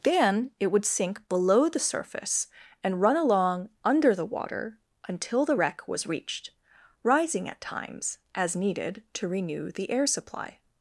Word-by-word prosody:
Then 260 - +4
it 200 - +2
would 210 +2 +3
sink 200 +1 0
below 190 - +5
the 320 -2 -3
surface, - - 0 0.4
and 190 -1 -1
run 215 +7 +6
along 190 - +2 0.2
under 260 -4 +6
the 165 -3 -3
water 225 +5 -7 0.3
until 235 +9 -1
the 300 -1 +2
wreck - - 0
was - - -3
reached, - - -5 0.5
rising 295 +7 +3
at - - -12
times, - - -6 0.2
as 180 -2 0
needed, 195 +2 -3
to 195 - -3
renew 180 -4 -4
the 195 0 -6
air 270 +4 +2
supply. 280 - -2
210 Hz, 155 wpm, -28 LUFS, 185-265 Hz, 0.5 s, run